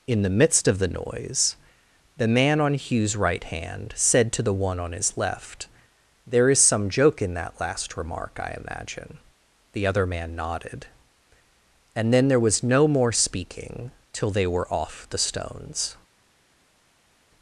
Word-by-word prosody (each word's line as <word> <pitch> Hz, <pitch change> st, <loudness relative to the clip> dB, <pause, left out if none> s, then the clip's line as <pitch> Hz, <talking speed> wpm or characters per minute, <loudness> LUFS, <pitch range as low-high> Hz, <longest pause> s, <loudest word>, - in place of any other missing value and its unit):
In 115 Hz, -5 st, 0 dB
the 95 Hz, -, 0 dB
midst 130 Hz, -, +4 dB
of 95 Hz, -, +3 dB
the 95 Hz, -, 0 dB
noise, 85 Hz, -1 st, -1 dB, 0.6 s
the 115 Hz, -, 0 dB
man 135 Hz, +6 st, +4 dB
on 145 Hz, -1 st, +2 dB
Hugh's 115 Hz, -6 st, -1 dB
right 100 Hz, -4 st, -1 dB
hand -, -, -10 dB
said 115 Hz, -1 st, +4 dB
to -, -, -1 dB
the 100 Hz, -, 0 dB
one 95 Hz, -2 st, -3 dB
on 85 Hz, -1 st, -8 dB
his 85 Hz, -, -1 dB
left, -, -, -6 dB, 0.6 s
"There 120 Hz, +1 st, +3 dB
is 135 Hz, -1 st, +5 dB
some 105 Hz, -7 st, +7 dB
joke 140 Hz, +10 st, +3 dB
in 95 Hz, -4 st, -4 dB
that 80 Hz, -, -9 dB
last -, -, -6 dB
remark, -, -, -10 dB
I -, -, -8 dB
imagine." -, -, -13 dB, 0.5 s
The 100 Hz, -, -4 dB
other 95 Hz, -1 st, +1 dB
man 85 Hz, -2 st, -8 dB
nodded; 80 Hz, 0 st, -9 dB, 1.1 s
and 115 Hz, +1 st, -1 dB
then 125 Hz, +2 st, +5 dB
there 130 Hz, -2 st, +4 dB
was 110 Hz, -4 st, +2 dB
no 130 Hz, +5 st, +5 dB
more 130 Hz, -5 st, +2 dB
speaking 110 Hz, +5 st, -2 dB, 0.2 s
till 105 Hz, -, -4 dB
they 95 Hz, -2 st, 0 dB
were 90 Hz, 0 st, -3 dB
off -, -, -6 dB
the -, -, -5 dB
stones. -, -, -4 dB
105 Hz, 160 wpm, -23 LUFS, 90-125 Hz, 1.1 s, some